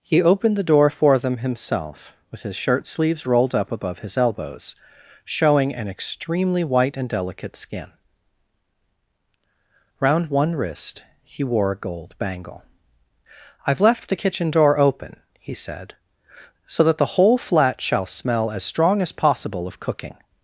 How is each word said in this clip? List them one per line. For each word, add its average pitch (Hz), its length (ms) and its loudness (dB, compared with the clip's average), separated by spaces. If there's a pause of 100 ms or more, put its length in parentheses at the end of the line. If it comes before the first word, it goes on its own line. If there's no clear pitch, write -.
He 156 180 2
opened 202 360 4
the 170 140 0
door 147 180 6
for 143 280 4
them 127 200 -2
himself 113 760 -6 (180)
with - 120 -16
his 101 120 -8
shirt - 320 0
sleeves 160 380 -2
rolled 127 280 2
up 107 200 -2
above 95 260 -6
his - 180 -6
elbows, 90 560 -2 (520)
showing 143 500 2
an 110 140 -6
extremely 180 760 -4
white 131 320 0
and 127 140 -6
delicate 92 480 -6
skin. - 340 -8 (2000)
Round 151 300 2
one 147 260 0
wrist 92 480 -6 (200)
he - 200 -8
wore 110 300 0
a 98 40 -6
gold 87 420 -10
bangle. 92 440 -8 (1040)
"I've 139 140 0
left 226 260 2
the 196 80 -2
kitchen 175 340 -2
door 147 300 4
open," - 400 0 (200)
he - 140 -10
said, 87 420 -10 (720)
"so - 180 2
that 156 120 2
the - 220 0
whole 208 180 6
flat 147 460 0
shall 98 240 0
smell 113 460 -2
as 104 120 -4
strong 190 380 0
as 175 100 0
possible 98 540 0
of 90 140 -10
cooking. - 360 -8 (280)